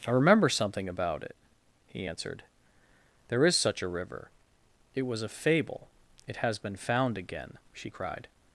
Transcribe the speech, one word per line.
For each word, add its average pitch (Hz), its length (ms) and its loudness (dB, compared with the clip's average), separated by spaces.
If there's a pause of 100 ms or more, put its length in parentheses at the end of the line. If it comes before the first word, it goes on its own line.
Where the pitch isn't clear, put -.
"I 120 40 0
remember 156 380 8
something 101 400 -2
about 87 340 -2
it," - 120 -12 (520)
he 101 200 -8
answered. - 380 -8 (880)
"There 123 160 4
is - 120 4
such - 240 0
a 92 60 -4
river. 87 420 -8 (680)
It 135 80 0
was 117 180 -4
a 107 60 -4
fable. - 600 0 (380)
It - 120 -10
has 113 200 0
been 101 180 -8
found 120 420 0
again," 82 400 -10 (140)
she - 180 -12
cried. - 400 -8 (260)